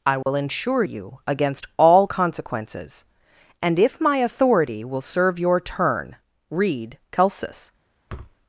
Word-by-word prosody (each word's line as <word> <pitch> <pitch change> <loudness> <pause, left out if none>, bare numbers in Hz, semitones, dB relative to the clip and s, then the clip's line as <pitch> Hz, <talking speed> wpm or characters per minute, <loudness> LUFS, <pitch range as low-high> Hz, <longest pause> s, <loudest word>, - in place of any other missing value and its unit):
I 135 -1 +3
will 135 +1 -2
insure 185 - 0
you 110 - -6
against 140 -1 -1
all 175 +5 +8
consequences; 155 - -3 0.6
and 170 0 0
if 260 - +3
my 295 -4 +2
authority 230 - +1
will 130 +1 -6
serve 180 +5 +1
your 180 +1 +2
turn, - - -2 0.3
read 145 - -3
Celsus. 190 +2 0
165 Hz, 120 wpm, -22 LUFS, 135-190 Hz, 0.6 s, all